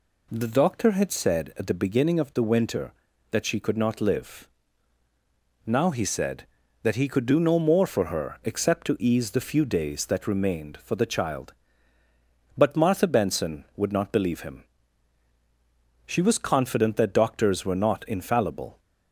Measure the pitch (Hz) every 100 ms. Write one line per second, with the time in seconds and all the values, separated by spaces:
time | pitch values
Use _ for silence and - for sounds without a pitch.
0 | _ _ _ 117 117 123 165 - 226 190
1 | 196 - - 82 76 - 95 90 98 113
2 | 156 170 147 - 110 117 113 - 65 _
3 | _ _ _ 110 - 107 - 110 110 -
4 | 104 73 - - - _ _ _ _ _
5 | _ _ _ _ _ _ - 120 180 123
6 | 95 - 71 67 - _ _ _ 113 113
7 | 139 135 117 151 165 165 156 175 185 -
8 | 82 80 69 - - - - 165 - -
9 | 123 123 117 127 - 147 143 95 76 73
10 | - 95 - 98 98 82 76 - - 104
11 | 117 - 85 71 67 _ _ _ _ _
12 | _ _ _ _ _ - 139 160 165 196
13 | 185 127 98 - 85 76 - - 101 101
14 | 104 107 92 80 76 67 _ _ _ _
15 | _ _ _ _ _ _ _ _ _ _
16 | - - 185 - - 139 127 120 110 107
17 | 110 110 110 - 107 92 98 92 107 98
18 | - 98 - 120 90 67 60 - _ _
19 | _